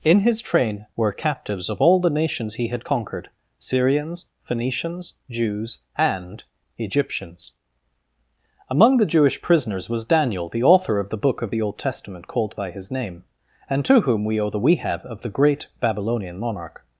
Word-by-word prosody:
In 170 +6 +6
his 230 +1 +2
train 105 - 0
were 110 -3 +1
captives 105 - -3
of - - -4
all 180 +2 +6
the 175 -1 +3
nations 145 -8 -1
he 120 -1 -2
had 120 -1 -5
conquered: 120 -7 -4 0.3
Syrians, 145 +7 +1
Phoenicians, 130 +9 -3
Jews, 110 - -3
and 95 +2 -1 0.3
Egyptians. 95 -7 -2 1.2
Among 230 - +6
the 215 -5 +2
Jewish 150 -4 +4
prisoners 115 - +1
was 115 -1 -2
Daniel, 115 - +1
the 115 +5 -3
author 170 - +5
of 100 - -5
the 110 - -4
book 125 +2 0
of 115 - -3
the 110 +2 -2
Old 105 -1 -3
Testament 95 -9 -4
called 110 -3 -2
by 95 -3 -5
his 95 0 -8
name, 105 -10 -5 0.5
and 140 +1 0
to 260 -4 +7
whom 110 - 0
we 110 0 0
owe 105 0 0
the 105 - -3
we 155 +11 +5
have - - -4
of 115 -3 -10
the 120 - -5
great 145 +5 +2
Babylonian 105 -4 -2
monarch. 100 -7 -6
115 Hz, 175 wpm, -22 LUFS, 105-145 Hz, 1.2 s, to